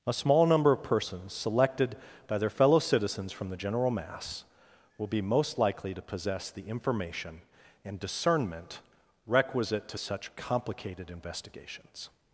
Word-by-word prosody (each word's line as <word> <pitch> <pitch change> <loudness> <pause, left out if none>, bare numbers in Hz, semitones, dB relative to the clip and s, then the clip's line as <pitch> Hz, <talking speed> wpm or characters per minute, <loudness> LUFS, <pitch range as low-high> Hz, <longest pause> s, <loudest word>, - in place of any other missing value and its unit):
A 120 - +2
small 145 +6 +6
number 155 -3 +7
of 130 - +2
persons, 95 -2 -2
selected 130 +3 +2 0.3
by 105 - -2
their 110 +1 +1
fellow 140 +8 +7
citizens 100 -8 0
from 100 - -8
the 95 - -7
general 115 +7 0
mass, 100 -9 -7 0.5
will 105 - -5
be 110 +1 -1
most 150 +9 +1
likely 100 -3 +1
to 95 - -10
possess 95 -1 -5
the 100 - -13
information 95 -7 -4 0.4
and 100 0 -9
discernment 100 - -1 0.5
requisite 125 -3 +2
to - - -7
such - - -6
complicated 95 -7 -5
investigations. 85 -1 -11
105 Hz, 140 wpm, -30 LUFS, 95-130 Hz, 0.5 s, number